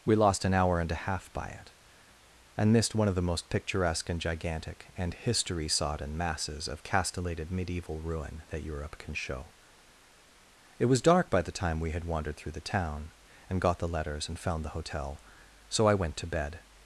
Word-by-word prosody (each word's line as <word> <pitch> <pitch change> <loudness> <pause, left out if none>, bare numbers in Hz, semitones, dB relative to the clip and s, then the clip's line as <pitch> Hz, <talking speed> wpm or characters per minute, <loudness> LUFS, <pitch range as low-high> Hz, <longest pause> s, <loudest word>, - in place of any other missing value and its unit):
We 110 - +6
lost 105 -2 +5
an 95 - +4
hour 90 -2 +5
and 85 0 -1
a 80 - -3
half - - -4
by - - -6
it - - -16 0.8
and 105 +1 +6
missed 115 -2 +6
one 110 -1 +4
of 100 - +2
the 95 - +1
most 90 -1 -1
picturesque 85 -3 0
and 85 -2 -1
gigantic 80 0 -5
and 90 -2 -3
history 90 -9 0
sodden 75 0 +1
masses 80 -2 -2
of - - -9
castellated 85 -2 -1
medieval 90 -3 -5
ruin 80 0 -7
that 80 -2 -6
Europe 75 -1 -9
can - - -11
show. - - -5 1.3
It - - +4
was 130 0 +6
dark 170 +5 +7
by 95 -3 +4
the 90 - -7
time 85 -5 -1
we 80 0 -2
had 90 0 -4
wandered 80 -3 -3
through - - -10
the - - -10
town 80 -5 -3 0.4
and 95 -1 -1
got 90 -1 +3
the 85 - -1
letters 80 -2 -3
and 85 +2 -8
found 80 -5 -3
the 75 - -9
hotel 75 -3 -6 0.5
so 110 - +5
I 105 - +9
went 85 -6 0
to - - -5
bed. 80 +1 -4
85 Hz, 195 wpm, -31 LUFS, 80-95 Hz, 1.3 s, I